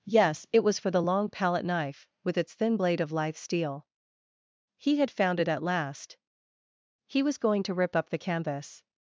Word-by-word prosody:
Yes, 200 -7 +4
it 225 -1 +6
was 210 -1 +3
for 195 - -1
the 180 -2 +2
long 190 +4 +2
palette 180 -4 0
knife, 160 -6 -3 0.2
with 180 0 -1
its 170 - -1
thin 225 0 +1
blade 180 -4 +1
of 160 -2 -2
lithe 155 -1 -2
steel. 150 -5 -4 0.9
He 290 0 +1
had 280 - +3
found 180 -3 +1
it 170 - +2
at 155 -1 0
last. 175 - -3 0.9
He 275 0 +1
was 290 -1 0
going 210 -3 +2
to 195 - -3
rip 180 -1 0
up 165 - +1
the 165 - -3
canvas. 155 -4 -5
180 Hz, 195 wpm, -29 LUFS, 165-210 Hz, 0.9 s, it